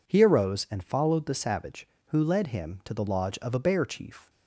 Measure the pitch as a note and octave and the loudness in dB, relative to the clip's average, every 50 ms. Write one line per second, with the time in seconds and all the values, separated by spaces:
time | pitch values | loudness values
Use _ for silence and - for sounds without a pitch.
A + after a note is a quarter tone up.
0 | _ _ - G3 A3 G#3+ E3 A#2 G2 F#2+ G2 G2 - _ G#2+ F#2+ - _ - C3 | _ _ 6 6 8 8 8 6 4 2 -2 -4 -6 _ -8 -8 -6 _ -2 0
1 | D3+ D#3 D#3+ D#3+ D3+ - C3+ - - A#2+ G#2 E2+ - C#2 - - - _ _ _ | 0 2 0 0 -2 -4 -6 -4 -2 -4 -4 -4 -4 -10 -16 -16 -20 _ _ _
2 | _ _ - D#3 D#3 D#3 F3+ G3+ G3+ C3+ A2+ F#2+ D#2+ D#2+ F2+ G2 _ - A2+ A2 | _ _ 0 0 2 2 0 0 0 -2 -4 -6 -6 -8 -10 -12 _ -8 -6 -4
3 | G#2 G2 G2 F#2+ F#2 F#2+ G2 - - A#2+ A#2+ B2+ B2+ F3+ G3 F#3 C3 - - - | -2 0 0 0 -2 -2 -6 -8 -6 -4 -4 0 0 0 0 0 -2 -4 -6 -14
4 | - - - - - _ _ _ _ | -14 -16 -16 -20 -20 _ _ _ _